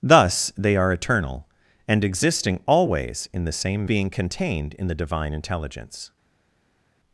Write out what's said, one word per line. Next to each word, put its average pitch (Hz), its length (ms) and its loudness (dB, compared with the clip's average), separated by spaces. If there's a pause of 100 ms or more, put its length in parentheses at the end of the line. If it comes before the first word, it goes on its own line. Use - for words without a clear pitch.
Thus 127 540 6
they 101 180 2
are 92 160 4
eternal, 85 560 -2 (400)
and 107 160 4
existing 101 640 0
always 90 680 0
in 90 120 -2
the 80 60 -2
same 101 340 -4
being 98 260 0
contained 90 640 -4
in 95 160 -6
the 85 60 -2
divine 78 380 -4
intelligence. 76 800 -10 (1040)